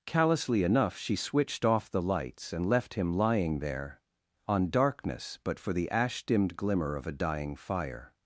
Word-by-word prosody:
Callously 160 Hz, -, +3 dB
enough 85 Hz, -, +3 dB
she -, -, -1 dB
switched 145 Hz, -3 st, 0 dB
off 115 Hz, -2 st, +3 dB
the 95 Hz, -, 0 dB
lights 85 Hz, -9 st, -3 dB
and 85 Hz, +1 st, -2 dB
left 120 Hz, +5 st, +1 dB
him 90 Hz, -5 st, 0 dB
lying 95 Hz, -6 st, +2 dB
there, 70 Hz, -1 st, -6 dB, 0.5 s
on 95 Hz, -4 st, +2 dB
darkness 135 Hz, -, 0 dB
but -, -, -3 dB
for -, -, -3 dB
the 85 Hz, -1 st, -1 dB
ash 115 Hz, +3 st, 0 dB
dimmed 100 Hz, -7 st, +2 dB
glimmer 90 Hz, -8 st, 0 dB
of 70 Hz, -, -8 dB
a 80 Hz, -, -4 dB
dying 75 Hz, -1 st, -3 dB
fire. -, -, -6 dB
95 Hz, 175 wpm, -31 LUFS, 80-115 Hz, 0.5 s, Callously